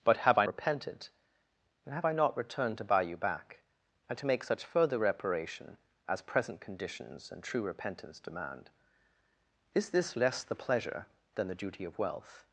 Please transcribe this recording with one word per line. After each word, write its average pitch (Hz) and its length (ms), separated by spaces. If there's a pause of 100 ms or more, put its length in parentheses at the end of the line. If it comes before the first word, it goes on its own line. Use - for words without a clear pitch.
But 113 140
have 123 200
I 104 80
repented? - 640 (760)
And 135 100
have 165 100
I 160 80
not 156 240
returned 117 420
to 107 60
buy 98 180
you 85 140
back, 87 440 (480)
and 123 100
to 143 80
make 127 160
such - 220
further 147 340
reparation 92 800 (300)
as 95 140
present 117 400
conditions 87 720
and 87 120
true 120 200
repentance 92 560
demand? 76 520 (1040)
Is 214 160
this 175 260
less 127 260
the - 120
pleasure - 520 (280)
than 101 120
the 92 80
duty 95 300
of 85 140
wealth? - 540